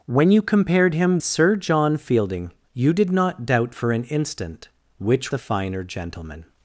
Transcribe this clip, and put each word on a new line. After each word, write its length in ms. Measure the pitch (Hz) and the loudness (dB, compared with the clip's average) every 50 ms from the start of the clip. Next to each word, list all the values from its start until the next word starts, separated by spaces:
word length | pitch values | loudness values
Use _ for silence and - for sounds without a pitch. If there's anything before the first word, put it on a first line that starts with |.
| _ | _
When 240 | - 123 135 156 185 | 0 2 4 4 6
you 100 | 202 220 | 6 4
compared 540 | 214 - 214 208 190 - 175 185 180 180 151 | 4 2 2 2 2 2 2 2 2 2 2
him 240 | 160 180 180 180 170 | 2 2 2 2 0
Sir 340 | - - - - 160 180 220 | -2 -4 0 2 2 2 2
John 420 | 202 - - 165 156 151 151 151 147 | 0 0 0 0 2 2 0 0 -2
Fielding, 540 | - - 127 113 104 92 92 87 90 90 _ _ _ _ | -2 0 0 0 0 0 -4 -8 -8 -10 _ _ _ _
you 220 | _ 123 123 147 170 | _ 0 0 0 2
did 180 | 190 208 180 | 2 0 0
not 320 | 185 185 185 185 - - 123 | 2 0 0 -2 -4 -6 -2
doubt 300 | 117 127 117 117 117 - | 0 2 2 0 -2 -4
for 180 | - - 117 | -4 -2 -2
an 120 | 117 113 120 | 0 -2 -4
instant 640 | - 151 151 151 - - - 98 82 80 - - _ _ _ _ _ _ | -2 -2 -4 -2 -4 -6 -8 -10 -10 -10 -14 -20 _ _ _ _ _ _
which 340 | _ 92 107 127 127 - - | _ 0 0 0 0 0 -6
the 80 | - | -6
finer 480 | 123 - - 113 98 95 95 95 95 | -8 -4 -4 -4 -2 -2 -4 -6 -6
gentleman. 640 | 92 90 - 95 87 87 - 87 82 80 76 78 80 _ _ _ | -8 -8 -10 -10 -10 -8 -10 -12 -12 -12 -14 -16 -18 _ _ _